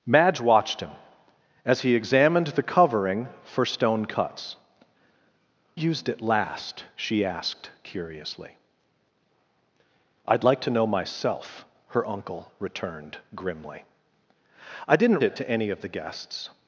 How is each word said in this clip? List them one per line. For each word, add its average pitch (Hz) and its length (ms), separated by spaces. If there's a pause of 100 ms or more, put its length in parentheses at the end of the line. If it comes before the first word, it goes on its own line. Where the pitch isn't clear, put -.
Madge 151 340
watched 117 400
him 82 100 (760)
as 127 160
he 127 120
examined 139 540
the 143 160
covering 113 680 (140)
for - 220
stone 110 400
cuts. - 500 (1200)
"Used 160 340
it 113 140
last?" 107 640 (100)
she 104 300
asked - 460 (120)
curiously. 80 720 (1700)
"I'd 117 180
like 135 180
to - 80
know 117 160
myself," 95 800 (220)
her 117 200
uncle 95 500
returned 80 600 (160)
grimly. 80 500 (1040)
"I 151 80
didn't 180 280
it 104 160
to 127 140
any 113 200
of 92 120
the - 80
guests. - 580 (200)